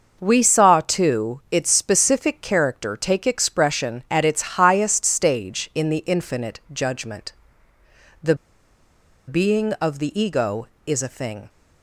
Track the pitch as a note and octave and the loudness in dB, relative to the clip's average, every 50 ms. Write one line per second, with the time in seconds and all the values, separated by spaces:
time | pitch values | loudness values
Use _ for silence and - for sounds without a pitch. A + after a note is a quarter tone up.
0 | _ _ _ _ F#3 F#3+ A#3 B3+ A#3 - - - G#3 F#3+ F3 D#3+ - - - - | _ _ _ _ 0 2 2 4 4 4 4 6 8 8 6 6 4 -2 -2 0
1 | F#3 D#3 B2 A2 G#2+ A2+ A#2+ C3+ _ _ - E3+ D#3+ - - - - - G3 - | 2 2 2 0 -2 -4 -6 -10 _ _ -2 -2 0 2 0 0 2 0 0 2
2 | - - C4+ B3 - D#4 D4 _ - - G#3 F3 D3+ C3 - _ - G#2 G#2 - | 4 2 0 0 0 -4 -4 _ -6 -2 0 2 2 0 -2 _ -8 -8 -6 -6
3 | - F#3+ F#3+ F#3+ - B3+ A#3+ - - - _ F3+ D#3 D3 D3 - C#3 A#2+ A2+ B2 | -2 -2 -2 0 0 -4 -2 -2 -4 -2 _ 2 0 2 0 -2 -6 -6 -6 -10
4 | - _ - D#3+ D3+ D#3+ D#3 - - - - - F3+ F3+ F#3+ G3+ G#3+ G#3 - - | -8 _ 0 2 2 2 0 -2 -8 -6 2 4 4 6 6 4 0 0 -2 -2
5 | - - - - F#3 D#3+ C3+ A#2 G2 F#2 A#2+ - - - _ D#3+ D#3 D#3 D#3 D#3 | -2 -2 -2 2 2 2 2 0 -4 -8 -10 -10 -10 -6 _ -4 -2 0 -2 -2
6 | - - F3+ F3 D#3+ - C3+ B2 A#2+ A2 - - _ - D3 - C#3 B2+ B2+ - | -2 -2 -2 -2 -2 -6 -8 -8 -8 -8 -10 -14 _ -14 -8 -4 -4 -4 -4 -6
7 | - A2+ G#2 G2+ - - _ _ _ _ _ _ _ _ _ _ _ _ _ _ | -10 -12 -12 -12 -14 -18 _ _ _ _ _ _ _ _ _ _ _ _ _ _
8 | _ - _ _ - D#3+ D#3+ - _ _ _ _ _ _ _ _ _ _ _ _ | _ -20 _ _ 0 0 0 0 _ _ _ _ _ _ _ _ _ _ _ _
9 | _ _ _ _ _ - C3 E3+ F#3+ G3+ G#3+ G#3+ A3 G#3+ G#3+ - E3 D#3+ D3 C#3+ | _ _ _ _ _ -4 -2 0 2 2 2 0 0 -2 -2 -2 -4 -4 -4 -4
10 | D3+ D3 - G3+ A3 G3+ D3+ C3 A#2 G#2 G2+ A2+ A#2 _ _ _ _ - D3+ A#2+ | -6 -4 -2 -2 -2 0 0 -2 -2 0 -4 -6 -8 _ _ _ _ -4 -4 -4
11 | C3 B2 - - C3+ A2+ G#2+ G#2 G2+ - _ _ _ _ _ _ | -4 -8 -8 -8 -8 -8 -8 -12 -16 -20 _ _ _ _ _ _